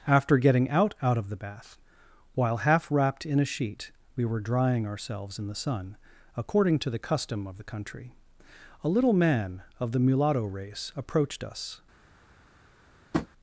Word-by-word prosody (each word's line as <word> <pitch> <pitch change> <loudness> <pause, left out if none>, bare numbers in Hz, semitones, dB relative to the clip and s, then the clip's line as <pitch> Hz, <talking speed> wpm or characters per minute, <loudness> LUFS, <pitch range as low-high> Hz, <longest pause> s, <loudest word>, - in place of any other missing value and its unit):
After 140 0 +6
getting 130 -1 +6
out 200 +8 +3
out 125 -2 +3
of 100 -3 -7
the 105 - -6
bath, 100 +2 -13 0.6
while, 115 -2 +1
half 155 +5 +3
wrapped 135 -2 +2
in 145 -4 +1
a 140 - +4
sheet, 125 -6 -5 0.2
we 120 - 0
were 115 -1 -2
drying 120 +1 +1
ourselves 100 -1 -8
in 105 - -7
the 105 +1 -8
sun, 100 -5 -5 0.4
according 165 - +3
to 135 - -2
the 115 -3 -4
custom 120 -9 -3
of 95 +1 -13
the 110 - -16
country, 120 +2 -11 0.7
a 150 - -3
little 240 +7 +4
man 115 - +2 0.2
of 125 -2 -3
the 130 - +1
mulatto 130 -1 +3
race 100 +1 -8
approached 140 +1 -1
us. - - -9
125 Hz, 160 wpm, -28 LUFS, 105-145 Hz, 0.7 s, After